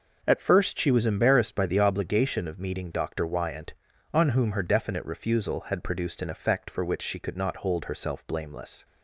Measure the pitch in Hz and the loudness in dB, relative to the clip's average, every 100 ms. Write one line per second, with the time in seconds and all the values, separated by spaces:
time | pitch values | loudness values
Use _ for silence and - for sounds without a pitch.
0 | _ _ - 135 - 185 - - 147 123 | _ _ 0 0 6 4 4 0 2 4
1 | 113 101 120 135 107 - 95 95 101 98 | 4 2 4 4 2 0 2 4 4 2
2 | 92 104 135 - 85 90 92 92 90 85 | 0 0 2 -2 -4 -6 -4 -4 -4 -4
3 | 78 - 82 87 85 73 - - _ _ | -4 -2 -2 0 -2 -6 -12 -16 _ _
4 | _ 156 160 127 113 101 92 107 - 90 | _ 2 4 2 2 0 0 0 0 -6
5 | - 80 113 113 92 76 - 95 - 87 | -4 -6 0 0 0 -4 -4 -4 -2 -2
6 | 87 - 82 80 - 95 - - 87 87 | -4 -4 -6 -2 -2 -2 -2 -4 -2 -2
7 | - 90 - 90 95 - 98 87 - 73 | -4 -6 -6 -4 -4 -2 -2 -2 -2 -6
8 | 76 69 - 80 78 71 - - - _ | -4 -6 -4 -6 -4 -12 -12 -14 -18 _